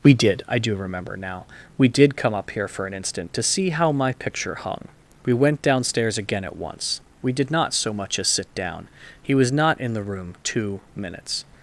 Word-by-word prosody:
We 145 - +12
did 115 - +3
I 120 - +2
do 115 -2 0
remember 95 -2 -7
now 95 -1 -9 0.3
we 135 - +8
did 140 +3 +6
come 125 -5 +1
up 95 - -5
here 105 -2 -2
for 95 - -6
an 95 - -8
instant, 95 -3 -6
to - - -2
see 185 - +3
how 165 0 +3
my 135 -2 +1
picture 130 - -5
hung. - - -7 0.4
We 125 - +3
went 145 +4 +3
downstairs 120 -5 +2
again 100 -1 -3
at 90 - -10
once. - - -4 0.2
We 130 - +1
did 140 +3 -1
not 165 0 +2
so 110 - +2
much 100 -2 -3
as - - -2
sit - - +3
down. - - -6 0.4
He 140 - -1
was 130 -1 +5
not 155 +1 +3
in 120 -3 -3
the 105 -2 -4
room 95 -3 -9
two 100 -5 -2 0.2
minutes." 95 -4 -5
115 Hz, 215 wpm, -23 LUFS, 100-140 Hz, 0.4 s, We